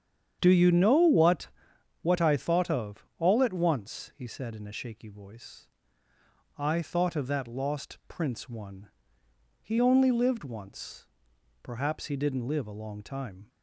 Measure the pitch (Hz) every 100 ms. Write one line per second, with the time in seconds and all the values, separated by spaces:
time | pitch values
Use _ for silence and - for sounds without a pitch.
0 | _ _ _ _ 180 180 175 170 196 294
1 | 349 202 160 180 - _ _ _ _ _
2 | 165 175 160 143 - 170 180 139 107 104
3 | _ _ 165 226 247 180 170 135 98 -
4 | - _ 123 - 120 110 104 101 120 110
5 | 110 101 98 113 - - _ _ _ _
6 | _ _ _ _ _ - 147 170 165 175
7 | 180 160 127 143 123 120 139 147 - -
8 | _ - 156 120 - 117 101 95 104 _
9 | _ _ _ _ _ _ _ 226 247 262
10 | 262 240 247 233 127 110 98 - - -
11 | _ _ _ _ _ _ - 117 143 156
12 | - 139 143 131 120 156 107 104 110 104
13 | - 135 123 90 107 _